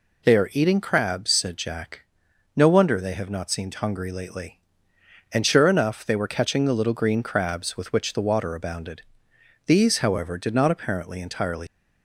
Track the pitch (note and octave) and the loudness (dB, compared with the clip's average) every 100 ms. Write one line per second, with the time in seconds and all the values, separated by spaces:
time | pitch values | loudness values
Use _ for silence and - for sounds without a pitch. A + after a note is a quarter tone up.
0 | _ _ - A2+ F#2 C#3+ D#3+ G3 - D#3+ | _ _ 6 6 4 2 2 2 0 0
1 | G#2 F2+ G#2+ - F#2+ E2+ - E2 D#2+ - | 0 -4 -2 -2 -2 -8 -8 -8 -12 -18
2 | _ _ _ _ _ - D#3 F#3 F#3 G2 | _ _ _ _ _ 4 6 6 4 0
3 | F#2+ G2+ G2 G2+ F2+ - F#2+ - G#2+ F#2+ | -2 -6 -6 -8 -6 -6 -6 -4 -4 -4
4 | F#2 F#2 F2+ F#2 E2+ _ _ _ _ _ | -6 -6 -8 -10 -12 _ _ _ _ _
5 | _ - _ A#2 A2 C#3+ D#3 F#3+ A2 - | _ -20 _ -2 4 4 6 4 0 -4
6 | - G#2 G#2 - B2 C#3 C#3 A#2 A2 A#2 | -4 -2 -2 -2 -2 0 0 2 0 0
7 | A2+ A2 A#2 A2 F2+ E2+ - - F2+ A2 | 0 0 0 -2 -2 -4 -8 -10 -4 -4
8 | - - G#2 G#2+ F#2 E2 E2+ E2 E2 D#2+ | -2 -4 0 -2 -2 -8 -8 -8 -10 -14
9 | - _ _ _ _ _ - F3 A3+ - | -20 _ _ _ _ _ 2 4 4 2
10 | A#2 F#2 E2 F2+ A2+ A#2 D3 E3 - F#2 | 0 0 -4 -6 -2 2 2 0 -4 -6
11 | E2 F2+ F2 - F#2 E2 E2 _ _ _ | -6 -10 -10 -4 -4 -4 -10 _ _ _